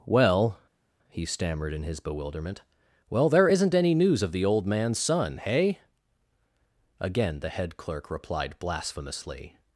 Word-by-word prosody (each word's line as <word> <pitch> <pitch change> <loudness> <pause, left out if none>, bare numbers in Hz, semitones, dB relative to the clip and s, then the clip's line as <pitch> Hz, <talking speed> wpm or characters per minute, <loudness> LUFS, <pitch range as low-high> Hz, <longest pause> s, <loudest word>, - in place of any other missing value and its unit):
"Well," 110 -3 +4 0.5
he 85 0 -7
stammered 80 -3 -3
in 75 - -7
his 80 0 -7
bewilderment, 75 +5 -8 0.4
"well 140 +9 +3
there 185 +5 +7
isn't 195 -1 +4
any 175 -2 +5
news 170 - +4
of 95 -5 -1
the 95 +1 -1
old 105 -1 +2
man's 110 +2 0
son, 165 +3 +1
hey?" 195 +2 +1 1.2
Again 95 -5 -1
the - - -6
head 85 -3 -6
clerk 75 -2 -9
replied - - -6
blasphemously. - - -7
100 Hz, 140 wpm, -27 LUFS, -, 1.2 s, there